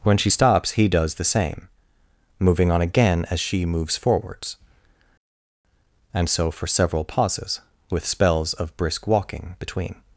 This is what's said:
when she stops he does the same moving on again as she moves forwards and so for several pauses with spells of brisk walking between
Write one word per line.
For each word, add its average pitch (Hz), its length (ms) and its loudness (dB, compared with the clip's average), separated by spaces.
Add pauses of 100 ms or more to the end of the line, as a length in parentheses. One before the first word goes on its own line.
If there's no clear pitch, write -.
when 104 140 4
she - 120 0
stops 113 440 2
he 107 160 4
does 82 280 2
the 85 100 -6
same - 420 -2 (720)
moving 90 320 4
on 85 100 2
again 85 480 2
as 87 100 -2
she 92 260 -2
moves 82 320 -2
forwards - 600 -4 (1600)
and 85 160 0
so 82 200 0
for - 160 -8
several 85 380 0
pauses - 560 -4 (300)
with 85 160 -2
spells 82 480 0
of - 220 -8
brisk - 320 -4
walking 104 520 -4
between - 360 -8 (220)